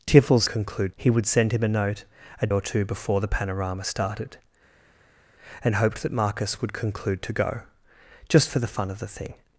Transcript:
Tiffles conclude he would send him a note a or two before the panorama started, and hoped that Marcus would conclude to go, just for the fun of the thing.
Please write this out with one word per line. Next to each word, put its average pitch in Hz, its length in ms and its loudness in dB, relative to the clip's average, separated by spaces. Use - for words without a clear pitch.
Tiffles 131 380 8
conclude 104 500 -4
he - 140 2
would 113 160 2
send 110 260 2
him 117 100 0
a 110 60 0
note 104 360 -2
a 110 100 0
or 101 100 2
two 104 240 -2
before 98 360 -2
the 104 120 -2
panorama 95 520 -4
started, - 540 -6
and 107 140 2
hoped 113 260 0
that 147 100 -4
Marcus 107 480 -2
would 107 120 -4
conclude 104 500 -4
to 117 100 -8
go, 107 280 -2
just 156 200 6
for - 100 -2
the 117 80 -2
fun 95 240 -4
of 98 80 -8
the 101 80 -8
thing. - 260 -12